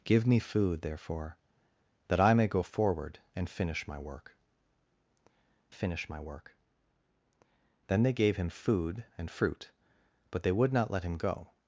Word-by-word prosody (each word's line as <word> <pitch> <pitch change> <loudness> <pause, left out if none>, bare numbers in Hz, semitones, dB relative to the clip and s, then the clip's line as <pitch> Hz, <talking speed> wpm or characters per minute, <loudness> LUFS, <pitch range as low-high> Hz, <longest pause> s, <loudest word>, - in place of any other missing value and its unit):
Give 115 +1 +5
me 125 -2 +6
food, 95 -7 0
therefore, 80 0 -8 0.7
that 90 - +1
I 105 +4 +8
may 115 -1 +6
go 95 -3 0
forward 95 -4 -1 0.2
and 90 -1 -4
finish 85 -5 -4
my 75 - -9
work 70 -3 -14 1.4
finish 85 -1 -4
my 75 - -10
work." 75 -2 -14 1.3
Then 95 +3 +3
they 130 +2 +5
gave 105 -4 +3
him 90 -3 -3
food, 95 +2 -2
and 85 -1 -8
fruit, - - -2 0.6
but - - -5
they 90 - +3
would 125 +7 +3
not 120 -4 +2
let 95 -2 -3
him 85 -1 -5
go. - - -4
90 Hz, 155 wpm, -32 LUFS, 80-110 Hz, 1.4 s, I